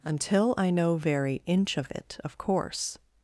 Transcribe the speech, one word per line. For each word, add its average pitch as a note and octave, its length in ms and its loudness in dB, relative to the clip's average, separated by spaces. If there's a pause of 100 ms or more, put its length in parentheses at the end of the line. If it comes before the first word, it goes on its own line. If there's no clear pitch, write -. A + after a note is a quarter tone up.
"Until G3+ 520 2
I F#3 140 2
know E3+ 260 2
very C#3+ 500 0
inch F#3 320 2
of C3+ 140 -4
it, - 320 -10
of - 140 -8
course. - 600 -4 (260)